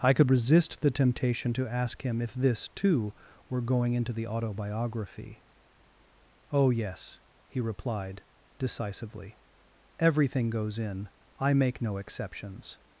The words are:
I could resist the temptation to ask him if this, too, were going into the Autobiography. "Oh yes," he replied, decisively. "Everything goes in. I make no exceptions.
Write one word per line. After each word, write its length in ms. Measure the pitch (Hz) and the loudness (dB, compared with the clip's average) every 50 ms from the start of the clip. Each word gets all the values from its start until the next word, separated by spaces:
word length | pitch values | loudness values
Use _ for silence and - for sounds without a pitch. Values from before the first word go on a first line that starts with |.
| - | 4
I 100 | 127 135 | 4 6
could 180 | - 147 123 | 6 6 6
resist 500 | 131 123 113 120 151 175 165 - - - | 6 4 6 6 6 6 6 2 -4 0
the 100 | - 143 | 0 0
temptation 600 | 131 - 135 127 123 - - 123 120 - - 127 117 | 2 4 2 2 2 2 0 0 0 0 -2 -2 -2
to 140 | 131 131 | -2 -4
ask 360 | 110 120 123 123 120 - - - | -2 -2 -4 -2 -2 -4 -4 -4
him 180 | 127 117 117 | -4 -2 -2
if 120 | 120 113 - | -4 -4 -2
this, 340 | 127 131 131 117 - - - | 2 2 2 2 2 -4 -10
too, 440 | _ - - 196 175 123 107 104 - - - - - - _ _ | _ 0 2 2 4 4 0 -2 -6 -12 -20 -20 -20 -20 _ _
were 120 | 131 127 | -4 -4
going 320 | 120 117 127 123 120 120 120 | 0 0 0 2 2 0 0
into 200 | 123 117 120 110 | 0 -2 -2 -4
the 140 | 113 113 | -6 -6
Autobiography. 1160 | 107 110 117 113 110 101 98 101 104 104 110 120 120 110 113 104 - - - 113 107 107 _ _ _ _ _ _ _ _ _ _ _ _ _ _ _ _ _ _ _ _ _ _ _ | -4 -4 -4 -4 -4 -4 -4 -6 -4 -4 -4 -4 -4 -4 -6 -8 -8 -10 -14 -14 -14 -16 _ _ _ _ _ _ _ _ _ _ _ _ _ _ _ _ _ _ _ _ _ _ _
"Oh 180 | 147 143 139 131 | 2 4 4 4
yes," 480 | 123 113 110 98 90 - - - - _ _ _ _ _ _ | 2 2 -2 -4 -8 -10 -14 -14 -14 _ _ _ _ _ _
he 120 | _ - 131 | _ -6 -4
replied, 640 | 117 113 107 - - 123 113 104 95 95 98 101 _ _ _ _ _ _ _ | -4 -4 -6 -4 -4 -4 -4 -4 -4 -6 -10 -12 _ _ _ _ _ _ _
decisively. 800 | _ 131 123 - - 113 104 101 - 117 110 - 95 90 98 - _ _ _ _ _ _ _ _ _ _ _ _ - | _ -6 -4 -4 -4 -4 -6 -6 -8 -10 -10 -10 -12 -14 -14 -16 _ _ _ _ _ _ _ _ _ _ _ _ 2
"Everything 500 | 165 165 143 151 147 127 - 131 117 117 | 2 4 4 4 2 2 2 0 0 0
goes 300 | 110 110 107 107 104 113 | 0 -2 -2 -2 -4 -4
in. 300 | 113 107 95 95 104 - _ _ _ _ _ - | -4 -4 -4 -6 -8 -10 _ _ _ _ _ -2
I 140 | 135 143 143 | 0 2 4
make 280 | 139 135 131 123 - | 4 4 2 0 -2
no 160 | 120 110 101 | -4 -2 -2
exceptions. 800 | 98 98 - - - 110 92 - - - 101 95 - - - - _ _ _ _ _ | -4 -6 -8 -8 -8 -8 -8 -10 -12 -12 -12 -12 -12 -12 -12 -14 _ _ _ _ _